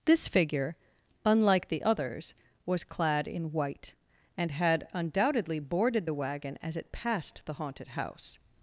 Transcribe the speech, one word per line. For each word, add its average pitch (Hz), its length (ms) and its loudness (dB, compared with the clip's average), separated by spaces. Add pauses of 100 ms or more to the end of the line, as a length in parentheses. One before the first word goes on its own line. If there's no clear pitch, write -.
This 320 220 6
figure, 151 480 0 (500)
unlike 214 420 6
the - 160 -2
others, 135 500 -2 (320)
was 180 180 0
clad 151 440 0
in 160 240 -4
white, 143 420 -4 (420)
and 170 140 -2
had 160 440 2
undoubtedly 180 680 0
boarded 180 480 0
the 156 100 -2
wagon 143 480 -4
as 160 140 -4
it - 160 -8
passed - 540 -4
the 147 80 -6
haunted 139 340 -8
house. 120 500 -8 (240)